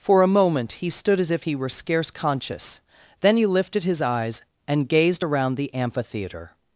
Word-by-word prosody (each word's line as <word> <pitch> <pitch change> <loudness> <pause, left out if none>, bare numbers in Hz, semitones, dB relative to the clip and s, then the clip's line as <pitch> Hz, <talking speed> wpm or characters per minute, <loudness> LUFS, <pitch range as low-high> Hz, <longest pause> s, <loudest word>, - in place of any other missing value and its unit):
For 190 -2 +6
a 190 +2 +4
moment 160 - +3
he 175 - -2
stood 195 +4 +1
as 180 -3 0
if 170 +1 -2
he 155 -4 -3
were 130 -1 -4
scarce 165 +3 -2
conscious, 145 -5 -5 0.4
then 200 +3 +5
he 230 -1 +4
lifted 190 +1 0
his 180 -3 -1
eyes 115 -3 -2 0.2
and 145 -1 0
gazed 170 +5 +3
around 135 -5 0
the 140 0 -5
amphitheatre. 110 -9 -6
155 Hz, 185 wpm, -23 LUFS, 130-185 Hz, 0.4 s, For